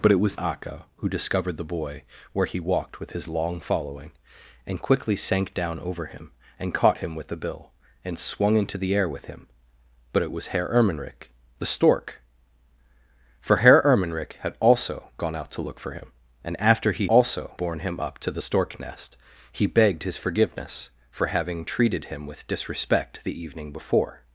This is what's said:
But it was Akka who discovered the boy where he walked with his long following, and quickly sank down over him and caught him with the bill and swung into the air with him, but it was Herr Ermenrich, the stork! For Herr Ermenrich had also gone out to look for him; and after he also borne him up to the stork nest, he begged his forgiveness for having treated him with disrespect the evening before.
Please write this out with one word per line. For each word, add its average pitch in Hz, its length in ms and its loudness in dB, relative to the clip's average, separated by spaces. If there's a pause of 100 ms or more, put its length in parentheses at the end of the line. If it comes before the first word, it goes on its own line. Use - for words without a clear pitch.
But 104 100 6
it 95 80 6
was 101 200 0
Akka - 460 -6 (120)
who 101 120 -4
discovered 90 480 -2
the 85 60 -8
boy 76 400 -6 (300)
where 95 140 0
he - 120 -6
walked 85 400 -2
with - 120 -10
his 85 160 -6
long 82 320 -2
following, 73 520 -4 (540)
and 92 160 -6
quickly 131 340 2
sank 95 380 0
down 85 260 -4
over 85 280 -6
him - 240 -14 (280)
and 92 140 -4
caught - 260 4
him 82 160 -4
with 80 120 -8
the 85 100 -6
bill 80 340 -8 (320)
and 87 160 -4
swung 104 380 2
into 101 200 0
the 95 180 0
air 98 120 2
with 73 180 -8
him, - 220 -14 (680)
but 92 100 4
it 78 80 -4
was 82 160 -6
Herr 90 220 0
Ermenrich, 95 600 0 (280)
the 101 60 -2
stork! - 560 2 (1160)
For - 180 4
Herr 127 260 8
Ermenrich 85 580 2
had 85 180 -4
also 113 580 2
gone 80 180 -2
out 78 160 -6
to - 100 -6
look 73 180 -6
for - 120 -8
him; - 160 -12 (360)
and 85 160 -6
after 110 320 4
he 92 180 0
also 98 500 2
borne 85 240 -4
him 87 180 -4
up 73 200 -6
to - 120 -4
the 80 120 -4
stork - 400 0
nest, - 360 -12 (360)
he - 140 2
begged 98 360 4
his 95 140 -4
forgiveness - 720 -2 (200)
for - 180 -2
having 82 360 -2
treated 98 420 0
him 73 200 -8
with 73 200 -12
disrespect - 800 -2
the 90 160 -6
evening 76 320 -10
before. - 500 -2 (120)